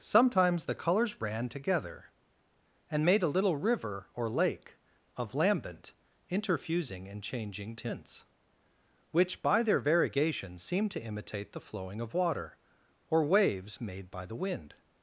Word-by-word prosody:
Sometimes 185 -8 +5
the - - -3
colours 210 +6 +1
ran 110 +3 -2
together, 145 +7 -3 0.8
and 150 0 +1
made 190 +5 +6
a 165 -5 +1
little 190 -4 +3
river 115 - -1
or 120 -2 -2
lake 110 - -1 0.4
of - - -5
lambent, - - 0 0.4
interfusing, 165 - -1
and 105 0 -10
changing 110 -1 -6
tints, - - -7 0.9
which, 180 +2 +3
by 225 +3 +4
their 225 -3 +4
variegation, 145 - +2
seemed 190 - 0
to - - -5
imitate 105 -1 -6
the - - -8
flowing 95 +1 -8
of 115 -1 -6
water, 175 -2 -1 0.5
or 160 -1 +4
waves 105 - +3
made 95 -5 -8
by 95 -1 -8
the 115 - -8
wind. 135 - -4
145 Hz, 140 wpm, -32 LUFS, -, 0.9 s, made